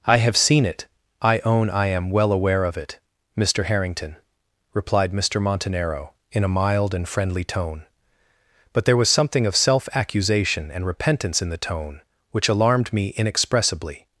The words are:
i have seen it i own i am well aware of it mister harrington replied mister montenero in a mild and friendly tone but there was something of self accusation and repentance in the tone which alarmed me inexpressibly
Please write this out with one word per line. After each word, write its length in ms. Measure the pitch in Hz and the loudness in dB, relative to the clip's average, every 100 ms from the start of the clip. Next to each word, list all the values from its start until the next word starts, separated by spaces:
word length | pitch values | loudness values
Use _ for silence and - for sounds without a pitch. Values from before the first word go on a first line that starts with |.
i 120 | - 117 | 4 4
have 200 | 117 107 | 4 2
seen 280 | - 151 | 4 4
it 220 | 107 - - _ _ _ | 2 -2 -16 _ _ _
i 180 | 113 113 | 0 2
own 300 | 113 113 110 | 2 2 2
i 160 | 95 98 | 0 0
am 220 | 90 92 | 0 0
well 220 | 101 107 | 2 2
aware 320 | 98 95 95 | 2 2 2
of 120 | 90 | 0
it 240 | 85 73 - _ _ _ | -4 -10 -16 _ _ _
mister 300 | - 101 - | -2 0 0
harrington 520 | 98 104 92 87 78 78 _ _ _ _ _ | 0 -2 -2 -6 -10 -14 _ _ _ _ _
replied 400 | 104 - 101 95 | -6 0 0 0
mister 260 | 98 - 107 | -2 -2 -2
montenero 760 | 101 98 98 92 85 71 71 _ _ | -2 -2 -4 -4 -4 -6 -10 _ _
in 120 | 110 | -2
a 80 | 98 | 0
mild 440 | 95 98 101 101 | 2 2 2 0
and 120 | 92 87 | -2 -4
friendly 360 | - 95 90 | -2 -2 -4
tone 420 | 87 98 82 78 - _ _ _ _ _ _ _ _ | -4 -6 -6 -8 -16 _ _ _ _ _ _ _ _
but 120 | 120 | 0
there 120 | 120 123 | 2 4
was 120 | 117 | 4
something 360 | - 151 139 | 2 2 0
of 100 | 110 | 0
self 320 | - - 135 - | 2 2 2 0
accusation 800 | 113 104 104 95 104 95 - 76 | -4 -2 -2 2 2 0 -4 -6
and 160 | 85 92 | -6 -6
repentance 560 | 85 - 147 92 - | -2 -2 0 -2 -2
in 60 | 90 | -4
the 80 | 82 | -6
tone 440 | - 85 76 73 _ _ _ | -6 -6 -8 -12 _ _ _
which 180 | 110 - | -2 0
alarmed 420 | 104 113 123 117 | 4 4 2 0
me 180 | 107 98 | -2 -2
inexpressibly 1000 | - 107 - - 120 - 80 80 71 _ _ | -2 -2 -2 0 0 0 -4 -10 -12 _ _